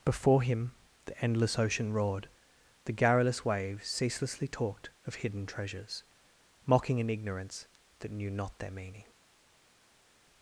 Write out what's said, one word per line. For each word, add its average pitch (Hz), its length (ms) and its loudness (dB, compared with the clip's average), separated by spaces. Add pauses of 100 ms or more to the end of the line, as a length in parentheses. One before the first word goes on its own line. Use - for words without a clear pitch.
Before 135 380 6
him 123 320 0 (320)
the - 180 -6
endless 113 360 2
ocean 107 340 0
roared. 101 360 0 (560)
The 117 80 -4
garrulous 123 520 4
waves 101 420 -2
ceaselessly - 600 -2
talked - 440 -4 (140)
of 120 100 -8
hidden 107 300 -4
treasures, 98 580 -8 (640)
mocking 127 340 4
an 113 100 -2
ignorance 101 580 -6 (320)
that 107 120 -10
knew 104 200 -6
not 98 280 -6
their 98 120 -8
meaning. 95 340 -14 (1400)